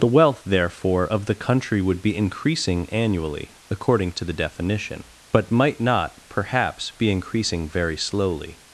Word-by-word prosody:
The 120 - +7
wealth 145 0 +6
therefore 90 0 +1
of 110 -2 -1
the 110 - 0
country 125 -5 +1
would 95 -1 0
be 105 +1 +1
increasing 100 - 0
annually, 95 -9 -2
according 90 -2 +1
to - - -4
the - - -4
definition, 105 +5 -3 0.3
but - - +3
might 130 +1 +3
not, 125 0 0
perhaps, - - -1
be 110 -2 +1
increasing 95 -3 -2
very 80 -1 -2
slowly. 95 -6 -2
100 Hz, 150 wpm, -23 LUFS, 90-115 Hz, 0.3 s, The